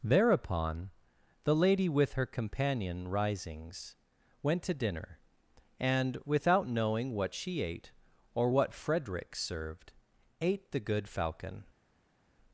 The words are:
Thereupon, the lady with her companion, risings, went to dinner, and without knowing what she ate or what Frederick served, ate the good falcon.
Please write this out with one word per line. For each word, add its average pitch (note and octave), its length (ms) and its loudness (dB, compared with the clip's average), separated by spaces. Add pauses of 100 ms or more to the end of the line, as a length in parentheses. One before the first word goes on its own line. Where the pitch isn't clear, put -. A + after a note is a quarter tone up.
Thereupon, G2 840 2 (540)
the D3+ 120 4
lady F#3 320 4
with C#3+ 260 4
her C3 120 0
companion, G#2+ 800 -2
risings, F2+ 880 -4 (460)
went E3+ 220 0
to F#3 100 -2
dinner, G#2+ 460 -4 (600)
and C3 460 0
without F3 420 2
knowing A2+ 460 0
what G2 200 0
she F3 280 -6
ate F2 300 -6 (420)
or A#2+ 160 2
what B2+ 260 2
Frederick C3 640 -4
served, D#2+ 560 -8 (500)
ate F#3+ 300 -2
the C3+ 80 -2
good G#2 300 -2
falcon. F#2 560 -4 (880)